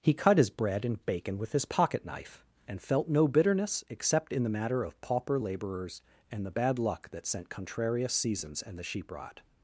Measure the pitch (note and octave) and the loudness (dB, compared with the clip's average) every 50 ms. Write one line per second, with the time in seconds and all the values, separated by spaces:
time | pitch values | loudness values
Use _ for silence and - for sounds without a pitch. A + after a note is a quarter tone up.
0 | - D#3+ D3 - - G3+ G3+ F3 B2 G2 - - A2+ G2+ F#2+ G#2 A#2 A#2+ A2+ - | 4 4 2 6 6 6 8 8 6 4 2 -2 -2 0 0 0 0 -2 -2 -2
1 | _ - G2 F2 - F#2+ F#2+ G2 A2 - - C#3+ - - - - F3 - - - | _ -2 -2 -2 -2 -4 -4 -4 -4 0 0 -2 -2 0 2 2 2 2 2 -4
2 | - - - D3 - - - - _ _ _ _ _ - G2+ F#2 - - C3+ C#3 | -6 -8 -12 -12 -12 -14 -18 -20 _ _ _ _ _ -10 -10 -10 -2 0 0 0
3 | D#3 E3 D3+ D3 D#3+ C#3+ A#2+ D3 E3 G2+ - F#3+ G#2 - - - - _ A2+ - | 2 2 4 4 4 6 6 6 6 6 4 2 0 -2 -4 -8 -6 _ -12 -4
4 | - - - D#3 - - - C3+ A#2+ A2+ G#2 G#2+ A2 A#2 B2+ B2+ G#2+ E2 - _ | 0 2 2 2 0 0 -2 0 0 0 0 -2 0 0 0 -2 -2 -4 -6 _
5 | - - B2 B2 - - C#3 C3+ A2 G2 F#2+ F2+ G#2 G2 F#2+ F#2 F#2 F2 - - | -4 -2 -2 -2 0 0 -2 -2 0 -2 -4 -4 -4 -4 -4 -6 -6 -8 -10 -14
6 | _ _ _ _ _ _ - G#2+ G2 F#2+ F2+ A#2 A#2+ C3 C3 A#2+ A#2 G#2+ - - | _ _ _ _ _ _ -8 -6 -6 -4 -2 0 0 0 0 0 0 -2 -2 -4
7 | - - - E2 - - - F#2+ F2+ - - - F#2+ - - - A#2 A2+ A#2 A#2+ | -10 -12 -12 -10 -8 -6 -6 -6 -6 -8 -10 -10 -10 -8 -4 -2 -2 0 0 0
8 | B2+ B2 - - - A#2 G#2 F#2 - D2 D2 - - A2+ F#2 F2 F2 - - G2+ | -2 -2 -2 -2 0 0 -2 -2 -4 -8 -10 -10 -10 -10 -12 -10 -10 -6 -6 -8
9 | E2+ - - C#2+ C2+ - - - - _ _ _ | -8 -8 -12 -12 -12 -14 -16 -20 -20 _ _ _